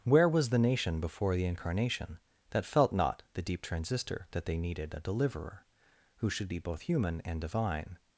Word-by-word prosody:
Where 150 +7 +9
was 160 -6 +4
the 125 - +4
nation 120 -9 +3
before 90 +4 -1
the 90 0 +1
Incarnation 90 0 -2 0.3
that - - 0
felt - - +5
not - - +1
the 90 - -4
deep 90 +1 -4
transistor 90 +3 -4
that 85 -1 -4
they 80 - -2
needed 85 -3 -5
a - - -8
deliverer 115 - -2 0.5
who 110 - 0
should 100 0 -2
be 85 - -4
both 85 -1 -6
human 95 - 0
and 80 -1 -4
divine 90 -1 -3
90 Hz, 185 wpm, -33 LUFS, 85-115 Hz, 0.5 s, Where